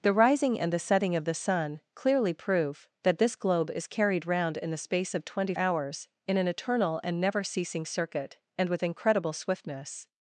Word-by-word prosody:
The 200 - +5
rising 245 +2 +5
and 170 0 -1
the 170 - +2
setting 195 0 +2
of 160 -2 -1
the 165 - 0
sun 160 -5 -1
clearly 265 -9 +2
prove, 165 -4 -1
that 180 -3 +3
this 230 +1 +4
globe 170 -4 +1
is 165 - -5
carried 200 -6 +1
round 175 -2 0
in 165 - -4
the 160 - -3
space 180 +4 -2
of 180 -4 -3
twenty 195 -1 -2
hours, 160 -6 -1 0.2
in 195 - +1
an 185 -1 +2
eternal 190 -3 0
and 175 0 -2
never 200 +2 +1
ceasing 170 -4 -3
circuit, 160 -5 -4 0.2
and 185 -1 +1
with 175 0 -1
incredible 175 0 +2
swiftness. 155 -5 -6
180 Hz, 195 wpm, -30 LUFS, 165-195 Hz, 0.2 s, The